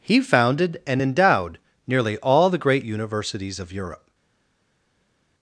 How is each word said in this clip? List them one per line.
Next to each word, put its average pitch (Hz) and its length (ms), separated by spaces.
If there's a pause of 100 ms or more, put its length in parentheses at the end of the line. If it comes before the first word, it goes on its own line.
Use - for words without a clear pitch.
He 226 160
founded 151 680
and 131 120
endowed 131 600 (280)
nearly 113 340
all 151 300
the 180 80
great 135 280
universities 107 760
of 90 140
Europe. 95 360 (1300)